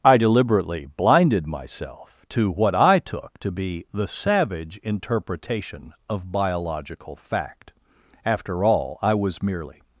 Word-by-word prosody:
I 130 -1 +10
deliberately 110 - +3
blinded 105 - +4
myself 75 -4 -11
to 110 -4 +1
what 100 +1 +1
I 190 - +7
took - - -8
to 100 - -4
be 90 -2 -6
the 105 0 -2
savage 100 - -1
interpretation 105 -1 -5 0.2
of 95 -4 -6
biological 85 -6 -4
fact. - - -7 0.5
After 90 +2 -1
all, 110 0 +2
I 110 +2 +4
was 100 -5 -2
merely 90 -6 -5
100 Hz, 125 wpm, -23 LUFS, 85-110 Hz, 0.5 s, I